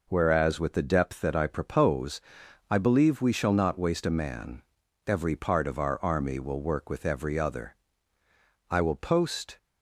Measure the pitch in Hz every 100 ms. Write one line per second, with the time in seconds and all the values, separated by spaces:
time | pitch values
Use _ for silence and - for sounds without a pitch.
0 | _ 90 82 80 80 78 80 - 71 90
1 | 90 - 82 78 76 - - 151 139 67
2 | 69 - _ - - - _ 104 120 127
3 | 156 135 127 113 107 101 95 90 87 82
4 | 92 82 73 58 60 62 _ _ _ _
5 | - 95 82 76 - 85 71 65 71 69
6 | 90 78 69 65 65 69 73 73 - 73
7 | 82 69 76 78 76 64 58 _ _ _
8 | _ _ _ _ _ _ _ 87 82 76
9 | - 170 170 - - - _ _